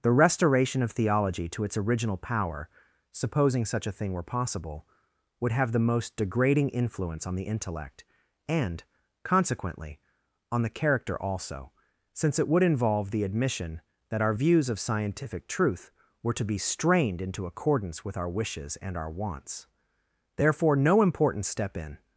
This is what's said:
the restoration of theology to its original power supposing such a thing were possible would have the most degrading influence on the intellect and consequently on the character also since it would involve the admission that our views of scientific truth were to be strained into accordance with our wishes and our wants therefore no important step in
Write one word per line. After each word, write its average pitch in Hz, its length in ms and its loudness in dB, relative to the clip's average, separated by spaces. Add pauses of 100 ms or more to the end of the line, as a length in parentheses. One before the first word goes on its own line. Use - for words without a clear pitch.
the 120 100 4
restoration 135 680 4
of 117 100 0
theology 104 580 0
to - 140 -4
its 104 140 -2
original 110 400 0
power 87 520 -4 (420)
supposing 131 540 0
such 110 200 -4
a 110 60 -4
thing 98 220 -4
were 87 100 -4
possible 85 600 -6 (540)
would 120 120 0
have 120 220 0
the 120 60 4
most 117 360 0
degrading 127 540 2
influence 92 580 -4
on 90 80 -4
the 92 80 -4
intellect 85 640 -6 (440)
and 107 360 -2 (400)
consequently 92 760 -2 (520)
on 117 100 0
the 113 80 0
character 139 520 0
also 90 520 -6 (400)
since 156 260 0
it 135 80 2
would 175 160 4
involve 113 460 2
the 104 140 0
admission 95 580 -2 (260)
that 110 140 -2
our 110 120 2
views 139 380 2
of 104 80 -2
scientific 107 720 -4
truth 131 420 -2 (320)
were 113 120 0
to 123 100 -4
be 101 140 -2
strained 151 640 0
into 92 280 -6
accordance 101 560 -2
with 95 120 -6
our 90 140 -4
wishes 87 460 -6
and 92 200 -8
our 80 140 -6
wants 82 560 -8 (720)
therefore 151 400 4
no 160 260 4
important 143 420 2
step - 320 -4
in 76 220 -8 (180)